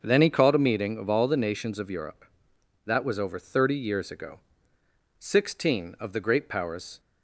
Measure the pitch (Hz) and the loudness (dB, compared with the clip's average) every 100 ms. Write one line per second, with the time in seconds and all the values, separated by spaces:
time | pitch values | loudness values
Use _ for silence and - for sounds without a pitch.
0 | 107 131 160 - 135 147 135 107 104 110 | 4 6 6 6 6 6 2 2 -2 -4
1 | 101 107 127 147 107 104 117 104 95 90 | 0 0 2 0 -2 -4 -6 -6 -6 -8
2 | 78 - _ _ _ _ _ _ - 120 | -8 -14 _ _ _ _ _ _ -4 -2
3 | 131 104 98 87 - 135 131 143 113 101 | -2 -4 -4 -8 -4 0 2 0 -2 -4
4 | 87 - 80 - _ _ _ _ _ _ | -6 -12 -14 -16 _ _ _ _ _ _
5 | _ _ - 202 202 - 165 113 85 - | _ _ 0 0 0 -4 -2 -2 -6 -12
6 | 107 104 101 135 - 98 85 87 - - | -8 -6 0 0 0 -6 -6 -8 -14 -20
7 | _ _ | _ _